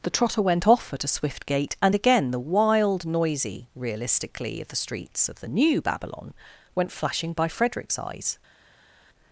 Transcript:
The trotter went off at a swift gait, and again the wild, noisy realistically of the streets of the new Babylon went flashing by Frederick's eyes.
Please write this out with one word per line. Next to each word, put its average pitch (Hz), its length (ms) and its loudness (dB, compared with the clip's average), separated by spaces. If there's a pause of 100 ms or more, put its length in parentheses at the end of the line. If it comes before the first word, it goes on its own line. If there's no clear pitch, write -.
The - 60 -2
trotter - 320 0
went 175 260 4
off 233 260 6
at - 100 -6
a 143 60 -2
swift - 360 -4
gait, 143 340 0
and 196 160 4
again 202 380 4
the 123 80 -2
wild, 196 680 2
noisy 160 720 0
realistically 113 840 -4
of 104 60 -10
the - 80 -10
streets - 520 -4
of - 120 -10
the - 80 -10
new 214 360 2
Babylon - 540 -6 (400)
went 180 160 0
flashing 165 420 -4
by 160 160 0
Frederick's - 480 -2
eyes. - 400 -6 (960)